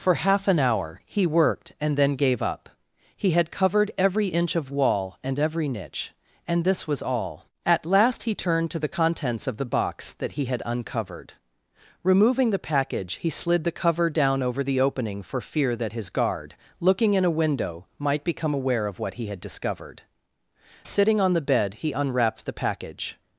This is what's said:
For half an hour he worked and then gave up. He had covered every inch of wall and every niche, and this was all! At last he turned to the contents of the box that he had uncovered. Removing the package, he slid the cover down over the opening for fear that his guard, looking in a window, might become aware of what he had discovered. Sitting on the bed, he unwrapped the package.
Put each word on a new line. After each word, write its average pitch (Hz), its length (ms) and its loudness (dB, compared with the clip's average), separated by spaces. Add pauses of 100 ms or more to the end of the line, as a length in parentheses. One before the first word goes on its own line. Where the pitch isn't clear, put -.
For 180 140 4
half 196 320 0
an 180 100 4
hour 104 480 0
he 196 220 0
worked 151 520 2
and 151 160 0
then 139 200 2
gave 131 260 0
up. 90 280 -4 (460)
He 196 220 0
had 170 140 0
covered 196 480 0
every 196 300 0
inch 170 260 -2
of 139 160 -2
wall 110 520 0
and 135 140 -2
every 156 320 -2
niche, 95 420 -8 (360)
and 170 160 0
this 185 240 -2
was 147 160 -4
all! 101 420 -4 (220)
At 170 180 2
last 202 380 2
he 226 100 -2
turned 165 380 -2
to 160 80 -4
the 147 160 -4
contents 160 520 -2
of 117 120 -4
the 120 160 -4
box 104 400 -2
that 117 260 -6
he 139 60 0
had 120 200 -4
uncovered. 107 680 -6 (680)
Removing 226 500 4
the 196 140 -2
package, 131 500 -2
he - 140 -2
slid 170 360 0
the 165 80 0
cover 170 360 2
down 135 320 2
over 127 220 -2
the 131 160 0
opening 117 420 0
for 120 200 -6
fear 131 340 0
that 110 160 -2
his 110 180 -6
guard, 92 460 -2 (240)
looking 196 360 4
in 185 100 4
a 165 120 2
window, 117 480 0 (120)
might 147 260 0
become 156 300 -2
aware 127 340 0
of 98 120 -6
what 101 160 -4
he 113 120 -6
had 98 140 -6
discovered. 90 640 -8 (800)
Sitting 208 380 2
on 185 140 4
the 165 80 2
bed, 113 320 2
he 156 180 -4
unwrapped 123 540 0
the 135 80 -6
package. - 640 -6 (200)